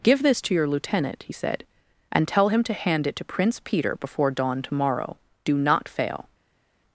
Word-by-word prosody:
"Give 270 +5 +6
this 275 -5 +5
to 190 - +1
your 155 -3 +3
lieutenant," 145 -1 -2
he - - -9
said, - - -4 0.5
"and 155 - +3
tell 200 +4 +4
him 225 +2 +3
to 225 -1 -2
hand 160 -7 0
it 145 - -3
to - - -6
Prince 220 +6 0
Peter 180 -10 -1
before 135 0 -1
dawn 130 0 -2
tomorrow. 140 -2 -2 0.3
Do 145 - +2
not 140 +1 +3
fail." - - -4
155 Hz, 190 wpm, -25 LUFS, 140-210 Hz, 0.5 s, Give